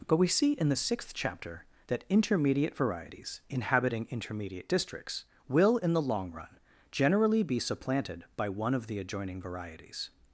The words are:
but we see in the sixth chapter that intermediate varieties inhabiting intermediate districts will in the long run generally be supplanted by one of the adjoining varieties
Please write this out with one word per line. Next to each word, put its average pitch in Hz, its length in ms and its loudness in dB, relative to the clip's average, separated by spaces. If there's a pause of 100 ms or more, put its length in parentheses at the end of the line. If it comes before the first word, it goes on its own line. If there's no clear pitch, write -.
but 160 100 4
we 180 100 4
see 285 260 2
in 151 160 2
the 139 60 4
sixth - 380 -4
chapter - 520 -6 (220)
that 120 220 -2
intermediate 151 680 4
varieties - 720 -4
inhabiting 123 600 0
intermediate 104 580 -8
districts - 580 -4 (220)
will 196 300 6
in 170 160 2
the 165 80 2
long 101 300 -2
run 82 280 -16 (320)
generally 214 520 4
be 131 160 0
supplanted 110 640 -4 (100)
by 104 140 -2
one 107 240 -2
of 117 140 -2
the 107 120 -4
adjoining 95 420 -6
varieties 87 720 -10 (240)